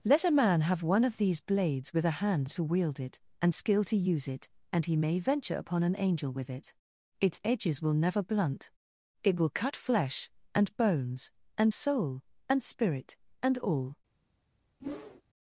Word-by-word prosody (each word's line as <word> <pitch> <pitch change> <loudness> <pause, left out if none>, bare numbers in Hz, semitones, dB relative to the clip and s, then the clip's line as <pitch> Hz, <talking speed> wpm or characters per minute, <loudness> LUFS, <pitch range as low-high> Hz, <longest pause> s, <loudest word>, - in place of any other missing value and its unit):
"Let 290 - +5
a 355 - +4
man 220 - +5
have 175 +2 0
one 190 +8 +3
of 250 -3 0
these 185 -7 +1
blades 165 -10 -1
with 165 0 +1
a 160 -4 0
hand 175 -10 0
to 175 - -3
wield 160 -3 0
it, 130 0 -8 0.2
and 175 0 +4
skill 205 +4 +3
to 210 +2 0
use 170 -8 0
it, 130 - -8 0.2
and 170 -3 +1
he 165 -2 0
may 155 +3 +1
venture 275 +8 -1
upon 175 0 -2
an 175 +1 +2
angel 170 -9 0
with 130 0 -7
it. 130 +3 -10 0.5
Its 190 -4 +1
edges 200 - 0
will 155 -1 +1
never 180 +6 +2
blunt. 185 -8 -2 0.5
It 190 -3 +3
will 160 -2 +2
cut 260 - -2
flesh, 185 - -1 0.2
and 205 0 +2
bones, 135 - 0 0.3
and 220 0 +4
soul, 210 - 0 0.3
and 270 0 +3
spirit, 160 - -1 0.2
and 260 0 +2
all." 145 - -2
175 Hz, 175 wpm, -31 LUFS, 150-210 Hz, 0.5 s, Let